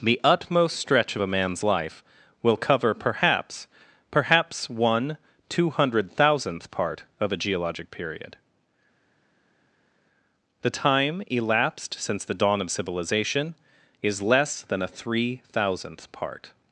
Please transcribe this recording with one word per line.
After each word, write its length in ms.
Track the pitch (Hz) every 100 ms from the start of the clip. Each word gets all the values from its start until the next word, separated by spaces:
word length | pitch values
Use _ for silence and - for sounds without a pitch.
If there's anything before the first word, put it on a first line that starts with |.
The 160 | 110 -
utmost 540 | 139 175 - 170 170 -
stretch 380 | - 131 110
of 60 | 110
a 80 | 95
man's 340 | 95 92 90
life 400 | 104 92 78 - _ _ _ _
will 160 | 117 110
cover 380 | - 135 120
perhaps 720 | 101 120 107 175 107 - - - _ - _ _
perhaps 580 | 151 127 165 - - -
one 480 | 113 117 113 139 151 _ _ _
two 220 | - 170
hundred 420 | - 139 113 92
thousandth 580 | - 147 147 98 85 -
part 340 | - 85 73 - _
of 140 | 104
a 60 | 92
geologic 520 | 101 92 85 82 82
period. 460 | - 85 76 - - _ _ _ _ _ _ _ _ _ _ _ _ _ _ _ _ _ _ _ _ _ _
The 80 | 123
time 520 | - 147 135 139 175 202
elapsed 680 | 123 113 110 143 - - -
since 240 | - 104
the 100 | -
dawn 260 | 95 101 101
of 80 | 87
civilization 840 | - 95 87 85 107 107 143 156 165 _ _ _ _
is 200 | 104 95
less 400 | 101 131 147 -
than 200 | - 95
a 60 | 92
three 560 | - 117 113 120 127 _
thousandth 600 | 113 101 90 85 80 -
part. 400 | - 76 - - _ _